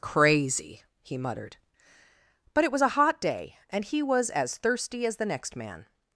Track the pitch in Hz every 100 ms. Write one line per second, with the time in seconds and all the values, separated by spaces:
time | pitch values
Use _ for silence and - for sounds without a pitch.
0 | - 156 151 151 139 - 78 - _ _
1 | - 131 127 110 104 - _ _ _ -
2 | _ _ _ _ _ - 320 262 262 285
3 | 294 311 170 107 - - _ 196 202 302
4 | 277 254 240 147 123 - 226 247 - 240
5 | 233 214 214 139 - 123 110 82 - _
6 | _